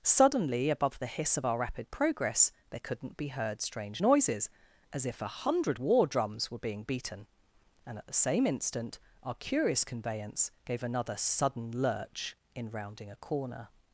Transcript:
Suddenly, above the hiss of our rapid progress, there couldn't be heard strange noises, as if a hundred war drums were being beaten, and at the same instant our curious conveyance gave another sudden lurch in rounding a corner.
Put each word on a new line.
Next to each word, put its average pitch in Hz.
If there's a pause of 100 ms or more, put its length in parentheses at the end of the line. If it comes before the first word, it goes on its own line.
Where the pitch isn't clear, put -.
Suddenly, 156
above 143
the 127
hiss -
of 139
our 117
rapid 123
progress, 139 (180)
there 135
couldn't -
be 143
heard 113
strange 107
noises, 208 (440)
as 131
if 123
a 107
hundred 269
war 170
drums 113
were 120
being 107
beaten, 107 (600)
and 117
at -
the -
same 180
instant 120 (240)
our 123
curious 262
conveyance 110 (140)
gave 120
another 120
sudden 120
lurch 117 (180)
in 117
rounding 107
a 101
corner. 123 (240)